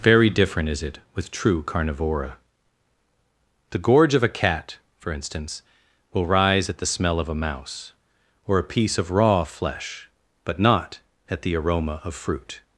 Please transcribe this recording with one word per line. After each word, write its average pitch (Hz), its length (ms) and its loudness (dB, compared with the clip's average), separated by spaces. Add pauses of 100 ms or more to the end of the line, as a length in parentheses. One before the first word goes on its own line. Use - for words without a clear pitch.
Very 113 300 6
different 90 360 0
is 76 140 -4
it 76 160 -8 (160)
with - 160 -8
true 90 320 0
carnivora. 78 760 -4 (1300)
The - 80 -8
gorge 135 380 4
of 123 80 4
a 113 60 2
cat, - 480 -2 (200)
for - 160 -8
instance, 76 480 -10 (500)
will 90 140 0
rise 95 440 2
at 90 100 -10
the 90 80 -4
smell 85 320 0
of 78 100 -4
a 78 60 -4
mouse, 78 580 -8 (540)
or 98 100 2
a 87 60 2
piece 110 340 -2
of 90 140 -4
raw 98 320 4
flesh, - 680 -8 (340)
but 85 160 -6
not 101 420 0 (280)
at 90 140 -6
the 87 120 -2
aroma 80 480 -2
of 85 120 -8
fruit. - 480 -8 (160)